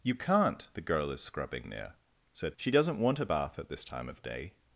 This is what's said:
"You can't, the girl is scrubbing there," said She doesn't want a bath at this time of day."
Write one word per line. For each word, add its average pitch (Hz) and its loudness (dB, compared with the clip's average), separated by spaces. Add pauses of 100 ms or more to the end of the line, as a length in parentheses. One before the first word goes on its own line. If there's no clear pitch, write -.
"You 123 2
can't, 185 2
the 85 -8
girl 78 0
is 69 -2
scrubbing 65 -4
there," 52 -10 (400)
said - -2
She - 0
doesn't 147 4
want 123 2
a 139 -2
bath 76 0
at 80 -8
this - -6
time 62 -8
of - -14
day." 64 -8 (220)